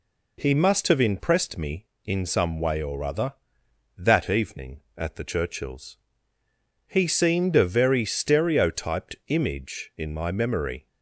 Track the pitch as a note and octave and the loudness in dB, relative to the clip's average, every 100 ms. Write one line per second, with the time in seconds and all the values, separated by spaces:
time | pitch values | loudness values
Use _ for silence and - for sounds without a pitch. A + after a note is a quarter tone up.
0 | _ _ _ - C#3+ C#3+ F#3 G3 - C3+ | _ _ _ -4 0 4 2 2 2 4
1 | A#2 G2 - F3 - - D2+ F#2 _ _ | 4 0 0 0 0 -6 -6 -6 _ _
2 | - G2 F2+ G#2+ E2+ D#2+ E2 D#2 D2 C#2+ | -4 -4 -2 0 0 0 -2 -2 -4 -4
3 | C#2+ D#2+ C3 _ _ _ _ _ _ - | -4 -4 -6 _ _ _ _ _ _ -2
4 | F#2 G2+ - G#2+ G#2 - C2 C#2+ _ - | 4 4 4 -2 -2 -8 -14 -14 _ -8
5 | D#2+ - - F2 E2+ - C2 C2 - - | -8 -6 -4 -2 -2 -4 -8 -10 -16 -20
6 | _ _ _ _ _ _ _ _ _ F#3+ | _ _ _ _ _ _ _ _ _ -2
7 | F3 - E3+ E3+ F3+ D#3 F2+ G#2+ C3 C3 | 0 2 2 4 4 4 4 2 2 2
8 | G#2+ - - D3 E3+ D3+ F2 - - E2 | 0 -4 2 2 4 2 2 0 -4 -4
9 | - - _ D#3 A#2 C#2 C2+ - - - | -6 -20 _ -2 0 -4 -10 -14 -14 -8
10 | D#2 D#2 E2+ G2 A#2+ G2+ C#2+ B1+ _ _ | -6 -4 -4 -2 -2 -2 -2 -6 _ _